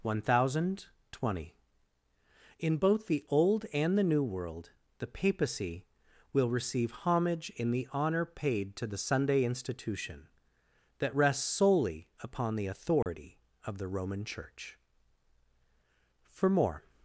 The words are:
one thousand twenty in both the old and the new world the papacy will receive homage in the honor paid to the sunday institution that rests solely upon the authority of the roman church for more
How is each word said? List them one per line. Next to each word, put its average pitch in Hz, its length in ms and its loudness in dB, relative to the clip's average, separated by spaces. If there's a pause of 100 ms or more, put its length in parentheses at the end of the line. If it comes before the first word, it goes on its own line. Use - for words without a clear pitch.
one 107 200 0
thousand 139 640 2 (240)
twenty 90 420 -4 (1040)
in 160 200 0
both 196 320 2
the 147 200 0
old 196 460 4
and 165 260 2
the 202 40 2
new 151 200 2
world 87 480 -6 (280)
the 113 80 -6
papacy 110 800 -2 (440)
will 131 180 2
receive 120 540 -2
homage 175 540 0
in 120 140 0
the 123 200 -2
honor 160 340 -2
paid 107 520 -2
to 117 100 -6
the 101 100 -6
sunday 135 460 2
institution 113 880 -6 (680)
that 131 160 -4
rests 143 280 2
solely 127 680 2 (100)
upon 120 360 -4
the 104 100 -2
authority 95 760 -2 (240)
of 98 140 -8
the 98 100 -6
roman 98 380 -4
church - 520 -14 (1500)
for - 260 0
more 113 360 2 (200)